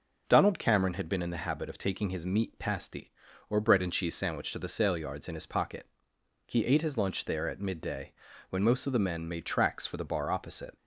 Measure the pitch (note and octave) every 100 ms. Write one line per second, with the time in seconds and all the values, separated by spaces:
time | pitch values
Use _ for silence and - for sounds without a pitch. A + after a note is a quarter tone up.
0 | _ _ _ B2 G3 F3 - G#2 F#2+ E2
1 | E2+ F#2+ F2 E2+ E2+ D#2 D#2 - - F#2
2 | G2+ F#2 F2 G2+ A2+ _ - G#2 - -
3 | - _ - - _ G#2+ A2 G2 F#2 -
4 | E2+ - F2+ D2+ - F2+ E2+ - G#2 E2+
5 | D2+ C#2+ - E2 - G2+ E2 - - _
6 | _ _ _ _ _ A#2+ - D3 D#3 C3
7 | G2 - - D#2 D#2+ C#2 G2 E2+ D#2+ C#2
8 | - _ - - - F#2 G#2+ B2 C#3 B2+
9 | F#2+ E2 E2 E2+ - - E2 - - D#2
10 | D#2 D#2 D2 F#2 F2 - - _